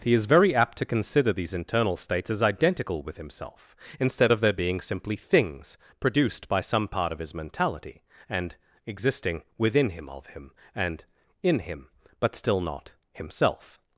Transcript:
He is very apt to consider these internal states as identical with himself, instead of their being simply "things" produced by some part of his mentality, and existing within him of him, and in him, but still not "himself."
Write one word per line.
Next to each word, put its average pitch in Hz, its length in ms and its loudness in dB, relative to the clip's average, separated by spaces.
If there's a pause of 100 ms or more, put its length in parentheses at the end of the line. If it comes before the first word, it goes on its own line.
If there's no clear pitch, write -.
He 117 100 4
is 113 120 4
very 165 300 6
apt 120 240 4
to - 60 -2
consider 117 460 2
these 87 220 -4
internal 92 440 0
states - 320 -4
as 107 120 -2
identical 104 600 2
with 76 140 -10
himself, - 580 -14 (240)
instead 127 340 4
of 113 100 4
their 107 120 4
being 90 280 -2
simply 104 340 -6
"things" 95 640 0 (220)
produced 131 480 0
by 98 140 2
some 107 260 0
part 87 240 -4
of 80 80 -8
his 80 160 -10
mentality, 80 680 -6 (260)
and 90 260 -4 (300)
existing 92 580 -4 (140)
within 113 340 2
him 80 180 -14
of 69 180 -14
him, 69 240 -16 (240)
and 87 300 -4 (380)
in 170 160 2
him, 80 300 -10 (300)
but - 160 -2
still 98 260 0
not 78 320 -6 (200)
"himself." - 680 -4 (180)